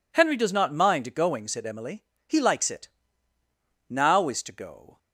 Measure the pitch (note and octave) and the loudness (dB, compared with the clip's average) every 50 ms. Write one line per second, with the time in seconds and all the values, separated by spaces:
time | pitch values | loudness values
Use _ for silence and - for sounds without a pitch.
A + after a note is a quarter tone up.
0 | _ _ _ D#4 E4 D#4 D4+ A3 A#3 F#3+ F#3 G3+ F#3+ - D3 D3+ F3+ G3+ F#3 D3 | _ _ _ 2 4 4 2 -2 -2 0 0 0 0 0 2 2 2 4 4 0
1 | A2+ B2+ - - E3 F3+ D3 A2+ G#2+ A2 - B2 A2 A2 G#2+ A2 A2+ C3 F#3+ G#3+ | -4 -6 -2 -2 -2 0 -2 -4 -8 -8 -8 -8 -8 -10 -10 -10 -10 -12 -12 -14
2 | _ _ _ _ _ _ - D#4+ C4 G#3+ D#3+ B2 - - G2+ - - _ _ _ | _ _ _ _ _ _ -2 2 2 2 0 0 -4 -6 -6 -8 -14 _ _ _
3 | _ _ _ _ _ _ _ _ _ _ _ _ _ _ _ _ _ _ B2 C3+ | _ _ _ _ _ _ _ _ _ _ _ _ _ _ _ _ _ _ -2 2
4 | C#3 D3+ F3 G3 F#3+ C#3+ A2+ - - - - - G2 E2+ C#2+ G1+ - - _ _ | 4 4 4 4 2 0 -4 -6 -8 -10 -14 -14 -14 -14 -14 -20 -20 -20 _ _
5 | _ _ | _ _